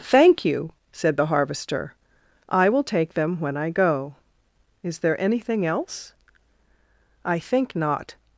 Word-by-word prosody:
"Thank 335 +6 +7
you," 160 - -1 0.2
said 160 -3 0
the 145 +1 +2
Harvester. 145 -3 -2 0.6
"I 185 +1 +5
will 275 +6 +3
take 175 - -2
them 165 +2 -1
when 145 -2 -3
I 155 +2 -3
go. 150 -6 +1 0.7
Is 170 -2 -6
there 165 0 0
anything 220 -2 0
else?" 295 - -4 1.1
"I 175 -2 0
think 255 +8 -1
not." 150 -3 -3
170 Hz, 135 wpm, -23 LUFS, 155-215 Hz, 1.1 s, Thank